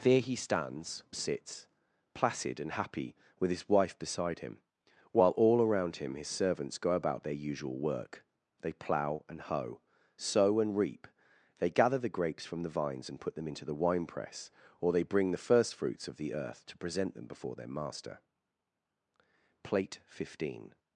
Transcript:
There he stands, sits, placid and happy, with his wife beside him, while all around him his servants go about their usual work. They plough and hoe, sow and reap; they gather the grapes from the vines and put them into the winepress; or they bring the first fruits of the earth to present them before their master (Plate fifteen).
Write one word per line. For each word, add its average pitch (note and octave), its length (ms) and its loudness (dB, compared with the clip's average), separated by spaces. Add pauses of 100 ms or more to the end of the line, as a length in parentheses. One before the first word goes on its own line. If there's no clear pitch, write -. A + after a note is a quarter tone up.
There B2+ 200 8
he B2+ 140 -4
stands, D#2 760 -4
sits, - 540 -6 (480)
placid - 440 -2
and D#2 140 -6
happy, D2+ 420 -4 (240)
with F2+ 120 2
his - 180 -4
wife G2 300 4
beside E2+ 400 -4
him, A1+ 220 -12 (520)
while F#2 200 8
all A2+ 280 6
around G2 360 2
him C2+ 180 -6
his D2 140 -8
servants D#2+ 500 0
go F2 140 2
about D#2 320 0
their D2 100 -2
usual C#2+ 420 -4
work. C2+ 480 -4 (380)
They E2 100 -4
plough D2+ 560 -2
and D#2+ 140 -14
hoe, B1+ 400 -6 (340)
sow G#2 440 4
and G#2+ 140 0
reap; F#2 320 -2 (520)
they F2+ 100 2
gather B2 300 4
the A#2+ 100 -2
grapes E2 380 -2
from E2+ 160 -6
the E2 100 -4
vines C#2+ 380 -4
and C2+ 100 -12
put - 140 -6
them D#2 120 -6
into D2 200 -8
the D2+ 80 -4
winepress; E2+ 760 -2 (300)
or F2 120 2
they F2 100 4
bring F#2+ 280 2
the - 160 -4
first A#2+ 280 6
fruits - 340 -4
of C2 80 -12
the D2+ 160 -6
earth C2+ 320 -6
to - 140 -18
present F2+ 340 -4
them A#1 140 -14
before A#1+ 280 -8
their A#1+ 140 -12
master C2+ 540 -8 (1400)
(Plate - 440 -2
fifteen). B1 680 -8 (240)